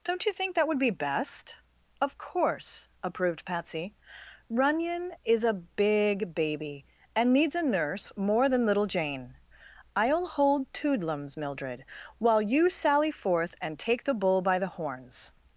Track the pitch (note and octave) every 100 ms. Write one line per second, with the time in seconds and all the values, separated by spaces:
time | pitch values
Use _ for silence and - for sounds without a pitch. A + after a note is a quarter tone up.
0 | - F#4 A4 F#4+ F#4+ F4 D4+ C#4+ C4 F#3
1 | C#3+ C#3+ C4+ - - - _ _ _ _
2 | C#4 - - F4+ C4+ C#3+ - - - _
3 | F#3 - F3+ D#3 - F3 - D#3+ F#3 _
4 | - - - - _ A#3 C4+ D#4 E4+ F4
5 | F4+ F4 A3+ A3+ A#3 G3 E3+ - G#3 G#3+
6 | G#3 G3+ G3 E3 D#3 D3+ D3+ C#3+ _ _
7 | _ A3 B3 B3+ D#4 F4 D#4 F#3+ D3 G3
8 | - - G3 G#3+ C4+ B3+ A3+ G3+ G#3 F#3
9 | D3+ C3+ B2 - _ - - - - F#3+
10 | A#3 D#4+ F4+ - C#4+ C#4+ C4+ - D4 C4+
11 | D#3+ D3 C#3+ D#3 D3 C3+ C3+ B2 - -
12 | - - A#3 A3 G#3 C#4 F4 - D#4 C#4+
13 | D#4 - G3+ E3+ E3+ - E3 D3+ - B3
14 | - A#3 F#3+ F#3+ F#3 F#3 F#3 - D3+ B2+
15 | B2 - - _ _